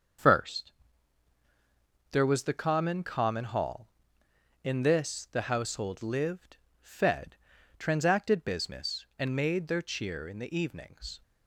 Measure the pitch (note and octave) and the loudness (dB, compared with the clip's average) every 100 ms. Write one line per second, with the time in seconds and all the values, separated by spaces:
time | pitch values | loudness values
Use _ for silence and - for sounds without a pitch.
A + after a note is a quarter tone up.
0 | _ _ D3 F2 - - - _ _ _ | _ _ 8 8 4 -12 -14 _ _ _
1 | _ _ _ _ _ _ _ _ _ _ | _ _ _ _ _ _ _ _ _ _
2 | _ C#3 C3+ C#3 - C#3+ D#3+ D#3 E3 F3+ | _ 0 2 2 0 -2 0 0 0 -4
3 | F3 - A2+ A2+ A#2 G#2+ C#2 C2 A2+ _ | -4 0 0 0 -2 -2 -2 -6 -18 _
4 | _ _ _ _ _ _ C3 C3 C3 E3 | _ _ _ _ _ _ -4 2 4 2
5 | C#3+ - - A#2+ A2 A#2+ A#2 - G2+ F#2+ | 0 -10 -6 -6 -2 -2 -2 -4 -6 -4
6 | A2+ C3 D#3 F3+ _ - _ _ - - | -4 -2 -2 -6 _ -20 _ _ -20 0
7 | F#3 - - - _ - _ _ - D#3 | 2 2 -8 -20 _ -20 _ _ -2 2
8 | E3 G3+ - G3+ - - - C2 - - | 4 2 2 0 2 -4 -4 -8 -8 -10
9 | - - C3 C3 D3+ F3+ D#3+ E3+ - - | -14 -6 -2 0 0 -2 -2 -4 -4 -6
10 | G2+ D#2+ D#2+ G2+ B2 E3+ E3 - - - | -4 -4 -8 -8 -6 -2 -2 -4 -16 -14
11 | - - _ _ | -14 -14 _ _